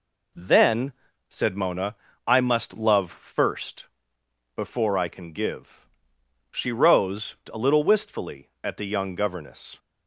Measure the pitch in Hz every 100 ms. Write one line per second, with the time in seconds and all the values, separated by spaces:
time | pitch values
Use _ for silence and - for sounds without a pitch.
0 | _ _ _ - 98 196 165 113 135 _
1 | _ _ _ - 113 95 95 90 101 -
2 | _ _ - 127 127 117 - - 110 104
3 | 90 - - - 123 73 - - - _
4 | _ _ _ _ _ - 101 - 110 95
5 | 87 - 85 80 107 71 67 - _ _
6 | _ _ _ _ _ - 127 117 160 139
7 | 95 101 - - - 113 127 151 151 208
8 | - - 87 71 - _ 104 95 101 101
9 | 95 90 104 87 71 - - - _ _